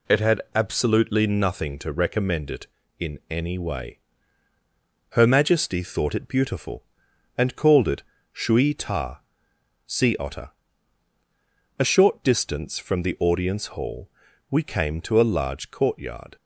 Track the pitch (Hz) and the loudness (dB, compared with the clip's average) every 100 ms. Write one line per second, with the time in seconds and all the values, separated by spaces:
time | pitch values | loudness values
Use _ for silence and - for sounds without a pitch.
0 | _ 104 110 110 - 110 104 - 117 110 | _ 2 4 0 0 -2 -2 -2 2 4
1 | 110 107 107 104 95 - 76 71 80 73 | 2 2 2 2 0 -2 -6 -6 -6 -2
2 | 87 107 98 82 71 65 - _ _ _ | 0 0 -2 -2 -4 -10 -12 _ _ _
3 | 82 69 _ 80 85 90 85 65 58 - | -8 -8 _ -6 -4 -4 -4 -6 -8 -16
4 | _ _ _ _ _ _ _ _ _ _ | _ _ _ _ _ _ _ _ _ _
5 | _ - 117 135 147 170 - 90 87 - | _ 2 4 4 2 0 0 -6 -4 -2
6 | 76 107 - 127 135 90 - 58 _ _ | -2 -2 -4 -2 -2 -6 -8 -12 _ _
7 | _ _ _ - 127 - 151 147 87 69 | _ _ _ -4 -4 2 6 6 4 -2
8 | _ _ _ - - 113 147 143 - 95 | _ _ _ -10 2 4 2 -2 -4 -4
9 | 64 69 _ _ _ _ _ _ _ - | -4 -10 _ _ _ _ _ _ _ 0
10 | 127 - 71 - - _ _ _ _ _ | 0 2 -4 -8 -14 _ _ _ _ _
11 | _ _ _ _ _ _ _ - - - | _ _ _ _ _ _ _ -4 2 6
12 | 196 - 135 120 - 76 80 - - 90 | 4 4 0 0 -2 -6 -8 -12 -4 -2
13 | 87 - 87 90 90 104 - - 60 58 | -2 0 2 2 0 -4 -8 -8 -8 -8
14 | - _ _ _ _ 135 - 101 78 78 | -14 _ _ _ _ -4 -2 -2 -2 -4
15 | - 110 117 85 67 69 - - 135 - | 2 2 4 0 -2 -6 -12 -2 -2 -2
16 | 64 58 - - | -10 -12 -18 -20